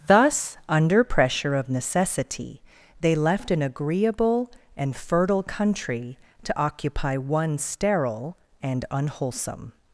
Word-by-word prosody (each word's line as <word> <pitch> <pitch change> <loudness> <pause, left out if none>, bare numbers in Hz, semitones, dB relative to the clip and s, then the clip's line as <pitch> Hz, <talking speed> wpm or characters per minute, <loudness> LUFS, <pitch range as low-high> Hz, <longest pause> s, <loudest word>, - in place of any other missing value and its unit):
Thus, 240 +10 +6
under 165 +8 +5
pressure 140 - +2
of 135 -1 -2
necessity, 135 +3 -2 0.4
they 165 -1 +4
left 165 +7 +1
an 170 -4 +2
agreeable 220 - 0 0.2
and 135 -2 -3
fertile 185 +8 +1
country 135 - -3 0.3
to - - -2
occupy 145 -2 -2
one 155 +3 -1
sterile 150 - -1 0.2
and 130 -3 -3
unwholesome. 135 -2 -4
155 Hz, 110 wpm, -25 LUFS, 135-195 Hz, 0.4 s, Thus